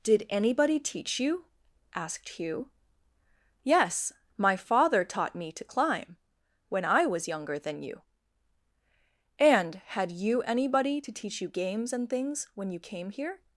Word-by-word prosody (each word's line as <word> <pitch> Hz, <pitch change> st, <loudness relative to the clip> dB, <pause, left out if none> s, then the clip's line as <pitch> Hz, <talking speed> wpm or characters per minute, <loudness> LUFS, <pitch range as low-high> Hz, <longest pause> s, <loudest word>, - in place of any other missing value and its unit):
"Did 215 Hz, -1 st, +5 dB
anybody 255 Hz, +9 st, +3 dB
teach 285 Hz, -, -3 dB
you?" 325 Hz, +7 st, -1 dB, 0.5 s
asked -, -, -6 dB
Hugh. 175 Hz, -, -7 dB, 0.9 s
"Yes; 330 Hz, +6 st, +4 dB, 0.2 s
my 195 Hz, -2 st, +4 dB
father 230 Hz, -, +4 dB
taught -, -, -3 dB
me 165 Hz, -2 st, -8 dB
to -, -, -11 dB
climb, 260 Hz, -, -1 dB, 0.5 s
when -, -, -1 dB
I 340 Hz, -, +5 dB
was 170 Hz, -, -1 dB
younger 150 Hz, -3 st, -5 dB
than 150 Hz, 0 st, -7 dB
you." -, -, -11 dB, 1.4 s
"And 250 Hz, -, +6 dB
had 190 Hz, -1 st, -4 dB
you 215 Hz, +8 st, 0 dB
anybody 270 Hz, +4 st, +1 dB
to 275 Hz, -4 st, -11 dB
teach 215 Hz, -2 st, -7 dB
you 180 Hz, -, -5 dB
games 195 Hz, +8 st, -3 dB
and 245 Hz, -2 st, -3 dB
things, 270 Hz, +4 st, -2 dB
when 195 Hz, -1 st, -6 dB
you 175 Hz, -, -7 dB
came 180 Hz, +1 st, -10 dB
here?" 335 Hz, -, -7 dB
225 Hz, 145 wpm, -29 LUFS, 180-275 Hz, 1.4 s, And